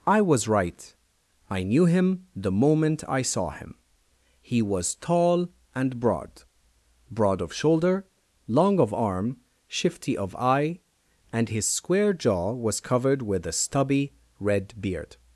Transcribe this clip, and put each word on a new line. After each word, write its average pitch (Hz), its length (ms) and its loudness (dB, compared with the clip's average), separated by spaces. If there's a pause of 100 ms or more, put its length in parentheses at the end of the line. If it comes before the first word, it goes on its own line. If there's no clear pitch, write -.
I 196 160 4
was 151 260 2
right. 101 480 0 (520)
I 95 140 -4
knew 117 240 4
him 185 400 2 (100)
the 98 160 -2
moment 156 560 2
I 135 140 -2
saw 95 300 -4
him. - 240 -14 (680)
He 117 220 -2
was 98 320 -2
tall 175 540 0 (240)
and 131 260 -2
broad 107 440 -2 (720)
broad 98 280 2
of 85 100 -6
shoulder, 175 540 0 (420)
long 180 320 2
of 110 140 2
arm, 107 420 -2 (320)
shifty - 480 -4
of 95 220 -6
eye, 143 420 0 (540)
and 117 160 0
his 107 180 -2
square 202 460 0
jaw 101 400 0
was 113 260 -2
covered 135 420 0
with 98 240 -2
a 85 60 -4
stubby 139 640 -2 (260)
red 101 400 -2
beard. 90 380 -6 (180)